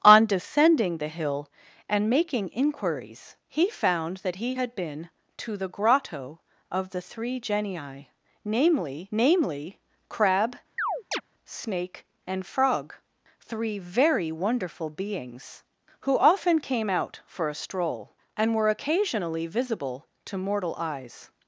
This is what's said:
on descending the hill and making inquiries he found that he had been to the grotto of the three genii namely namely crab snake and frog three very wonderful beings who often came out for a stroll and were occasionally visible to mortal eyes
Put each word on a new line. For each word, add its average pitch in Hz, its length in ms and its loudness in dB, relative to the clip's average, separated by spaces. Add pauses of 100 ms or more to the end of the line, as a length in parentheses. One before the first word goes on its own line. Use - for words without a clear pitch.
on 214 220 10
descending 214 720 2
the 151 120 -4
hill 147 380 -4 (400)
and 208 220 0
making 247 380 0
inquiries 165 880 -4 (120)
he 339 220 0
found 180 540 0
that 180 140 -4
he 247 180 -4
had 247 200 -4
been 160 360 -6 (300)
to 214 180 -6
the 190 100 -4
grotto 180 720 0 (320)
of 185 200 -4
the 180 100 -4
three 240 380 -6
genii 180 680 -4 (360)
namely 208 680 2
namely 208 680 2 (300)
crab 208 480 2 (920)
snake - 580 -6 (220)
and 190 180 -4
frog 220 480 0 (480)
three 220 380 -4
very 185 520 2
wonderful 175 600 -2
beings 147 720 -8 (380)
who 269 180 2
often 330 400 6
came 220 320 -2
out 160 340 -2
for 160 240 -4
a 147 60 -4
stroll 147 580 -4 (240)
and 226 180 2
were 220 140 4
occasionally 208 800 0
visible 165 600 -4 (200)
to 196 100 -6
mortal 190 400 -2
eyes 143 540 -8 (160)